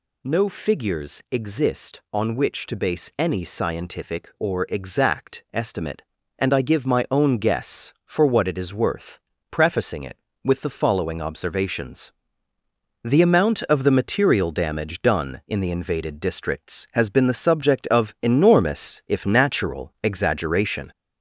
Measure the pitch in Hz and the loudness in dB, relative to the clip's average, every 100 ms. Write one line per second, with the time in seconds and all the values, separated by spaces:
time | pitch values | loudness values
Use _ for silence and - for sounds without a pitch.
0 | _ _ 131 165 202 - - 190 107 82 | _ _ -2 0 0 -2 -2 0 0 -2
1 | 73 - _ 123 104 104 143 67 - - | -4 -8 _ -4 -4 0 0 0 -8 -12
2 | _ 104 110 117 139 - - 104 95 87 | _ -4 -2 0 -2 -2 -8 -2 -2 -2
3 | - - 165 107 87 - 87 82 87 - | -4 -2 -2 -2 -4 -4 -2 -4 -6 -8
4 | - 85 - _ 104 92 90 101 92 - | -6 -8 -8 _ -4 -2 -2 -4 -4 0
5 | 127 76 _ - _ 110 113 - 80 - | 0 0 _ -18 _ -6 -6 -6 -8 -8
6 | _ _ _ _ 131 139 127 156 127 123 | _ _ _ _ 0 2 2 0 2 0
7 | - 139 147 117 107 71 - - - _ | 2 2 2 2 0 0 -2 -6 -6 _
8 | _ - 147 117 92 90 90 101 104 62 | _ 2 4 4 0 -4 -8 -2 -2 -2
9 | - - _ _ _ - 165 123 - 76 | -12 -20 _ _ _ 0 2 2 -4 -8
10 | 65 - _ _ 127 131 143 - 139 98 | -12 -16 _ _ 0 0 0 0 2 2
11 | 80 82 78 80 87 92 95 - 65 62 | 0 -4 -6 -4 -4 -2 -2 -4 -8 -10
12 | - _ _ _ _ _ _ _ _ _ | -12 _ _ _ _ _ _ _ _ _
13 | 117 143 175 175 208 226 - 147 135 131 | 2 4 6 4 2 0 0 2 4 2
14 | 123 - 202 113 85 78 80 78 78 82 | 2 0 2 4 2 0 -2 -2 -6 0
15 | 120 95 69 64 _ 104 92 87 85 82 | 2 2 -2 -10 _ -4 -2 -4 -2 -4
16 | 78 76 92 - - 71 - - - 117 | -4 -4 -4 -4 -4 -6 -4 -6 -2 0
17 | 110 135 127 120 - 160 139 135 - 120 | 2 2 2 2 2 2 2 0 2 2
18 | 110 - 117 127 202 180 80 73 - - | 2 -2 2 6 8 6 4 0 0 -2
19 | _ 101 98 110 139 - 76 67 65 _ | _ -2 2 2 2 0 -4 -6 -12 _
20 | - - 87 76 78 87 107 - 67 _ | -4 0 0 0 0 0 0 -6 -10 _
21 | _ _ | _ _